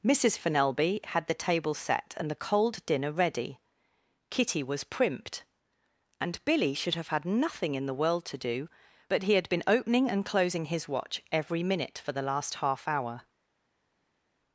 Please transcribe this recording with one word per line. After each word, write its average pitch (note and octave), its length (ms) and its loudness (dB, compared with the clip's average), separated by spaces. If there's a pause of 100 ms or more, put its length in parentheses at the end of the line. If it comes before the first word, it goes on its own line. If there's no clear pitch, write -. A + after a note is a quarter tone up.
Missus C4 320 4
Fenelby D3+ 680 2
had E3 220 -2
the - 120 -2
table D#3 360 0
set - 420 -4
and D3+ 140 -4
the D3+ 100 -6
cold G#3 460 2
dinner C#3+ 240 2
ready; D3+ 480 -2 (720)
Kitty A#3 320 0
was C#3 200 -4
primped; - 600 -2 (760)
and E3+ 240 -2
Billy B3 300 2
should D#3+ 220 -2
have E3 140 -8
had D3+ 140 0
nothing F#3+ 520 0
in C3+ 100 -4
the C3 140 -4
world E3+ 260 0
to - 120 -8
do, B2+ 300 -4 (420)
but G3+ 140 2
he G3+ 100 4
had F#3 160 4
been F3 180 0
opening B3 420 4
and G3 160 0
closing F3+ 400 2
his D#3 220 -4
watch - 340 -4 (120)
every E3 300 0
minute F3+ 340 -2
for - 160 -6
the C3+ 80 -2
last C#3 340 -2
half C3+ 320 -2
hour. B2 360 -2 (1300)